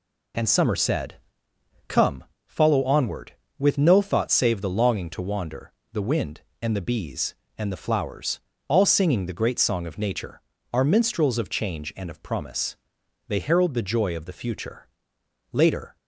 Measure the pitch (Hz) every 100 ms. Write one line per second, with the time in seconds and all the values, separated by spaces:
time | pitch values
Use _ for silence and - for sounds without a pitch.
0 | _ _ _ - 113 - 143 92 - 87
1 | 67 - _ _ _ _ _ _ _ -
2 | 151 67 - _ _ - 156 139 127 147
3 | 120 73 60 _ _ _ 143 139 151 196
4 | 196 113 - - 123 107 98 95 123 107
5 | 87 - 92 101 82 73 - _ _ 110
6 | 101 156 82 76 _ _ 117 107 90 120
7 | 78 64 - - _ - 104 95 - 110
8 | 73 53 - - _ _ _ 151 202 -
9 | 180 113 87 87 113 127 - 90 85 90
10 | 104 92 - - _ _ _ 120 139 208
11 | 226 - 147 117 104 - 101 80 76 -
12 | 90 80 - 110 71 - - - _ _
13 | _ _ - 104 113 175 180 123 92 113
14 | 98 82 80 - 120 107 - - _ _
15 | _ _ _ _ _ 120 165 87 - _